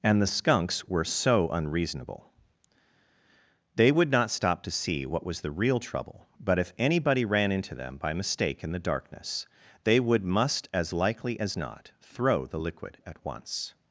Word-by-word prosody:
And 105 -2 +5
the 100 - +3
Skunks 100 -3 +2
were - - 0
so 80 - +3
unreasonable. 80 -3 -4 1.4
They 115 +5 +7
would 170 -2 +4
not 120 -4 +4
stop 90 -2 0
to - - -8
see 70 - -1
what 65 - -4
was - - -5
the 75 - -5
real 120 - +2
trouble, - - -9
but 90 -1 +2
if 90 0 -2
anybody 140 -2 +3
ran 105 -2 +3
into 95 0 -3
them 65 +2 -10
by 75 +2 -3
mistake 95 +4 -2
in 80 - -6
the 90 - -3
darkness, - - -5 0.4
they 115 +4 +6
would 115 -5 +2
must 105 +10 +1
as 85 -2 -1
likely 110 +6 -1
as 100 -3 -3
not 70 -7 -8
throw 65 - 0
the 80 - -7
liquid 80 +1 -8
at - - -16
once. - - -6
95 Hz, 175 wpm, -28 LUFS, 85-115 Hz, 1.4 s, They